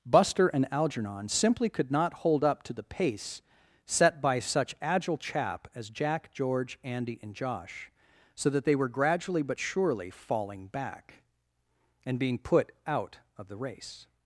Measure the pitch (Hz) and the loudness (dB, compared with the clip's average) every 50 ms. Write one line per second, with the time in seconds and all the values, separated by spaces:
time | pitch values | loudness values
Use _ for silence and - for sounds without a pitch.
0 | _ 120 127 170 196 - - - 185 170 - 135 135 - 139 143 160 156 - 123 | _ 8 6 6 6 6 2 2 2 4 4 0 0 0 0 0 0 0 0 -4
1 | 107 101 101 98 104 104 - - - 220 240 - 247 214 - - 143 127 139 147 | -6 -6 -6 -8 -6 -4 0 2 4 2 2 2 0 -2 0 -2 -2 0 2 2
2 | 170 170 - - - 170 156 139 147 147 139 - - - 123 110 104 _ - - | 2 0 -2 0 2 2 2 4 4 2 2 0 -6 -10 -10 -10 -10 _ -4 -2
3 | 190 147 107 98 - - - - _ _ _ _ _ _ _ _ _ - - - | 0 0 0 -4 -10 -12 -12 -14 _ _ _ _ _ _ _ _ _ -4 4 6
4 | 175 165 - 143 139 139 127 123 - - - 147 127 - - _ - 151 180 190 | 6 6 6 4 0 0 0 0 -2 0 0 0 0 0 -4 _ -2 0 0 0
5 | - - 160 139 - - - 156 127 101 87 85 - - _ 123 113 104 110 - | 0 0 -4 -4 -4 -4 -2 -2 -2 -2 -4 -8 -12 -14 _ -12 -12 -10 -4 -2
6 | 147 151 156 160 - - _ - 135 131 131 127 131 123 - _ - 131 123 123 | -2 -2 -2 -4 -6 -10 _ -2 0 0 0 0 -2 -4 -8 _ -8 -8 -4 -4
7 | 120 120 117 - - 107 98 - 139 127 120 90 85 - - - - - _ _ | -4 -4 -6 -8 -12 -14 -8 -6 -4 -4 -4 -6 -8 -12 -14 -16 -16 -18 _ _
8 | _ _ _ _ _ _ _ - - 143 135 143 127 160 147 135 135 123 117 135 | _ _ _ _ _ _ _ 0 0 2 2 2 4 4 4 4 2 0 2 2
9 | 139 151 170 180 - - 180 160 147 131 160 - - - - 190 190 170 127 101 | 2 2 2 0 0 -2 0 0 0 0 -4 -4 -4 -4 0 2 2 2 0 -2
10 | 90 90 - - - - 131 110 104 98 101 95 95 95 - 135 135 107 - - | -4 -10 -12 -16 -6 -4 -2 -2 -2 -6 -10 -12 -14 -10 -8 -6 -6 -6 -8 -12
11 | _ - - - _ _ _ _ _ _ _ _ _ _ _ _ _ _ _ _ | _ -20 -20 -20 _ _ _ _ _ _ _ _ _ _ _ _ _ _ _ _
12 | _ 131 127 120 131 131 123 113 _ - 175 156 - - _ _ _ - 151 127 | _ -6 -2 -2 0 -2 -2 -4 _ 4 4 4 4 2 _ _ _ -4 -2 -2
13 | 98 - - - _ _ _ - 101 95 101 101 131 131 107 - - - - - | -4 -6 -14 -20 _ _ _ -16 -14 -12 -10 -10 -10 -10 -10 -12 -16 -16 -16 -18
14 | - _ _ _ _ | -20 _ _ _ _